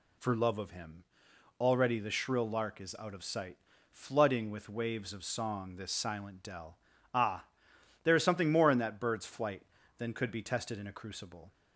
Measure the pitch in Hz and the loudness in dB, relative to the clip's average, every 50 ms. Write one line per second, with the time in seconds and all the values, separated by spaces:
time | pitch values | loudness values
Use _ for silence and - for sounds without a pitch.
0 | _ _ _ _ - 135 120 110 117 117 104 107 101 87 92 90 85 80 78 87 | _ _ _ _ 0 0 2 4 2 2 2 0 -8 -8 -10 -14 -14 -14 -18 -20
1 | 90 _ _ _ _ _ - _ _ - _ _ 123 127 127 123 127 120 117 110 | -20 _ _ _ _ _ -20 _ _ -20 _ _ 2 4 4 4 4 2 2 -2
2 | 101 107 - - - - 131 123 117 110 110 113 110 104 - - 98 90 - - | -2 -4 -4 -4 -2 0 0 0 0 0 0 -2 -2 -4 -6 -10 -12 -12 -12 -10
3 | 110 107 98 95 - - - 113 95 90 87 _ _ _ _ _ _ _ _ - | -10 -12 -10 -10 -10 -6 -6 -6 -6 -8 -12 _ _ _ _ _ _ _ _ -20
4 | - - 131 143 147 139 131 117 110 107 104 104 - - 101 113 117 117 113 110 | -12 2 6 6 8 8 6 2 0 -4 -6 -8 -10 -8 -6 -4 -2 -2 -2 -4
5 | 98 92 104 95 - - - - 113 110 107 98 92 92 90 92 95 90 - - | -6 -8 -10 -10 -8 -8 -4 -2 -2 -2 -2 -4 -6 -10 -10 -10 -8 -6 -4 -4
6 | - 113 104 101 101 101 95 95 - 104 92 85 82 78 80 _ _ _ _ _ | -2 -4 -4 -6 -8 -12 -14 -14 -12 -12 -10 -10 -12 -14 -18 _ _ _ _ _
7 | _ _ - 123 120 107 92 - - _ _ _ _ _ - - - _ _ _ | _ _ 2 2 2 2 0 -4 -12 _ _ _ _ _ -20 -20 -20 _ _ _
8 | _ 160 165 156 - 180 175 160 175 151 156 165 160 151 135 120 117 110 104 98 | _ 4 4 6 6 4 4 4 4 4 6 8 8 8 8 6 2 -2 -4 -2
9 | 123 117 113 101 - - - - 117 104 98 - - _ _ _ _ _ _ - | 0 0 0 0 -4 -12 -6 -4 -2 -2 -2 -6 -12 _ _ _ _ _ _ -8
10 | 120 120 113 - 139 120 101 113 107 - 127 120 - - 117 101 101 101 95 - | -6 -6 -2 -2 -4 -2 -2 -6 -4 -2 -4 -4 -2 -6 -8 -8 -8 -10 -12 -12
11 | - 110 95 - 104 87 87 85 80 98 _ _ _ _ _ | -12 -12 -12 -12 -14 -14 -16 -18 -20 -20 _ _ _ _ _